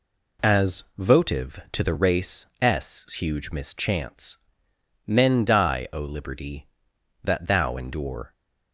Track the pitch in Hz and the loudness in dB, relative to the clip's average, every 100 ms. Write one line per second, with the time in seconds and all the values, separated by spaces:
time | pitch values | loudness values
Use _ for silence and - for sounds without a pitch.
0 | _ _ _ _ 110 101 98 - - - | _ _ _ _ 2 4 4 0 -8 -6
1 | 95 143 - 69 65 - - - 92 78 | 6 6 6 -4 -4 -12 -6 -2 -2 2
2 | 92 90 90 - - _ 123 87 - - | 2 2 0 -4 -4 _ 0 0 -2 -6
3 | - - 82 76 - 76 69 - - 90 | -6 -4 -2 -2 -4 -6 -6 -4 -2 -2
4 | 65 - - - _ _ _ _ _ _ | -4 -6 -6 -6 _ _ _ _ _ _
5 | - 110 131 127 107 107 85 65 65 78 | 0 2 4 4 4 4 4 0 -6 -8
6 | 73 73 69 67 71 71 - _ _ _ | -6 -8 -8 -10 -10 -12 -14 _ _ _
7 | _ _ - 90 85 98 67 64 64 78 | _ _ -4 -4 0 0 0 -4 -6 -6
8 | 69 60 55 _ _ _ _ | -6 -8 -12 _ _ _ _